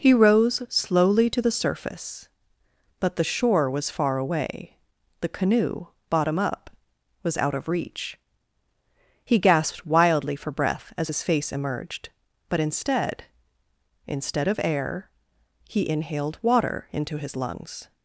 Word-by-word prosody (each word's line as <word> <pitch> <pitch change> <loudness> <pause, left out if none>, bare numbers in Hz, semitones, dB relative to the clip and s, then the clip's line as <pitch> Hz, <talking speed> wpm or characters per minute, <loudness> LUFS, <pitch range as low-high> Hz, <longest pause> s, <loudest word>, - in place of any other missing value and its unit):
He 265 -2 +8
rose 225 +2 +6
slowly 200 +3 +4
to 245 0 -1
the 235 - +3
surface, 235 - -4 0.7
but 185 -2 -1
the 165 - +3
shore 175 - +2
was 145 +2 -2
far 135 -3 0
away, 145 +4 -4 0.4
the 170 - -2
canoe, 195 -2 0 0.2
bottom 160 +1 +1
up, 200 - -3 0.5
was 165 -2 -2
out 140 0 0
of 135 +2 -5
reach. 170 +1 -4 1.1
He 235 - +4
gasped 175 -4 +3
wildly 160 -3 +4
for 150 - -8
breath 145 -1 -2
as 165 -2 -2
his 155 -1 -3
face 150 -4 0
emerged, 140 -3 -6 0.4
but 170 - 0
instead 155 - -1 0.8
instead 145 0 -3
of 205 +3 0
air 160 +5 -3 0.6
he 210 - -1
inhaled 155 -1 -3
water 240 0 +2
into 150 +1 -4
his 145 -1 -7
lungs. 130 -1 -7
165 Hz, 135 wpm, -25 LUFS, 145-200 Hz, 1.1 s, He